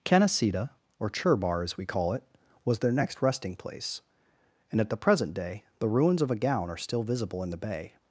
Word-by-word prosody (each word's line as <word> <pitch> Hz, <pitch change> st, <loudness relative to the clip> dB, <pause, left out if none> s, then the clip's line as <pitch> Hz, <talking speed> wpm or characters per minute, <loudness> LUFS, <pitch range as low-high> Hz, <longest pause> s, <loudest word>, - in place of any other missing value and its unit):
Canasida, 180 Hz, -, +5 dB, 0.3 s
or -, -, -2 dB
Churbar 85 Hz, -2 st, +2 dB
as 85 Hz, +1 st, -4 dB
we 95 Hz, -, -6 dB
call 90 Hz, -2 st, 0 dB
it, -, -, -5 dB, 0.4 s
was 120 Hz, -3 st, +2 dB
their 125 Hz, 0 st, +3 dB
next 135 Hz, +3 st, 0 dB
resting 130 Hz, -9 st, +1 dB
place, -, -, -7 dB, 0.7 s
and 110 Hz, -, +2 dB
at 110 Hz, -, +1 dB
the -, -, -2 dB
present 205 Hz, -1 st, +4 dB
day 95 Hz, +2 st, -7 dB, 0.2 s
the 115 Hz, -, +1 dB
ruins 155 Hz, +10 st, +4 dB
of 145 Hz, -4 st, +2 dB
a -, -, +3 dB
gown 125 Hz, -6 st, 0 dB
are 85 Hz, -, -7 dB
still 115 Hz, +6 st, -2 dB
visible 110 Hz, -6 st, -3 dB
in 90 Hz, -, -5 dB
the 85 Hz, -, -6 dB
bay. -, -, -7 dB
110 Hz, 205 wpm, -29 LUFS, 90-130 Hz, 0.7 s, Canasida